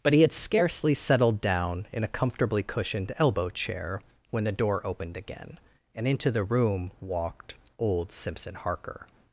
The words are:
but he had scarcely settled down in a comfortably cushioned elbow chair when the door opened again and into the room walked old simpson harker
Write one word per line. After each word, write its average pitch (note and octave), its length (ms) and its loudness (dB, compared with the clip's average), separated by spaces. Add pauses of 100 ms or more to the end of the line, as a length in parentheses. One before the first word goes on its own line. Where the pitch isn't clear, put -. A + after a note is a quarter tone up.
but D3 100 4
he D3+ 100 8
had D#3 120 6
scarcely E3+ 600 2
settled A#2 460 4
down F2+ 500 0
in A2+ 120 -4
a G#2+ 60 -4
comfortably A#2 540 0
cushioned G2 560 -4
elbow G#2 300 2
chair F2+ 520 -6 (300)
when A2 140 0
the G#2+ 60 0
door G2+ 340 0
opened F2+ 320 -6
again - 420 -14 (360)
and A2+ 120 -4
into C#3 240 2
the A2 120 0
room G2+ 480 0 (100)
walked F2 540 -6 (220)
old F#2 340 0
simpson - 440 -6
harker - 520 -8 (260)